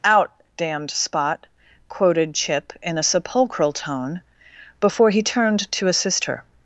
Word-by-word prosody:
"'Out, 205 -1 +5 0.3
damned 150 -3 -4
spot!'" - - -1 0.4
quoted 165 -4 +1
Chip 150 -1 -1
in 170 -2 -4
a 155 - -2
sepulchral 180 -1 +2
tone 140 +3 -6 0.6
before 215 +2 +4
he 215 +2 +3
turned 215 -3 +1
to 190 - 0
assist 180 +1 +2
her. - - -6
180 Hz, 135 wpm, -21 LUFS, 155-205 Hz, 0.6 s, Out